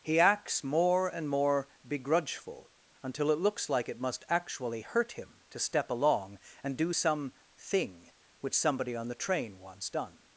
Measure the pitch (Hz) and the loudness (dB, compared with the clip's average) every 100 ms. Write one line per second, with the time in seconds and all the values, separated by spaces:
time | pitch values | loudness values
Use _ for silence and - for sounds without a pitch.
0 | - 160 180 208 - - 135 151 180 180 | 2 6 6 4 -2 -4 0 2 4 2
1 | 185 170 151 139 143 143 135 _ 123 143 | 0 -4 -2 2 4 2 -2 _ -8 -6
2 | 127 165 147 - - 67 - _ _ _ | 2 2 2 -10 -10 -14 -18 _ _ _
3 | 131 127 151 151 196 208 - 131 120 117 | -8 0 2 4 2 0 0 0 0 -4
4 | 127 - - 170 175 - 123 113 - 233 | -4 -4 0 -2 0 -6 -4 -4 -2 0
5 | 233 - 85 - _ - - 156 - 120 | 0 -6 -12 -18 _ -6 0 0 0 2
6 | 147 117 98 101 - - 139 131 165 170 | 4 4 -2 -14 -18 -8 -6 0 0 2
7 | 165 151 139 - _ _ - 196 123 87 | 0 0 -4 -10 _ _ -2 0 0 -8
8 | - _ _ _ 131 - 156 135 127 117 | -20 _ _ _ -4 0 2 0 -2 -4
9 | 117 120 - 180 117 92 92 92 - 156 | -6 -6 -2 -2 -2 -10 -16 -10 -6 -6
10 | 120 - _ | -6 -14 _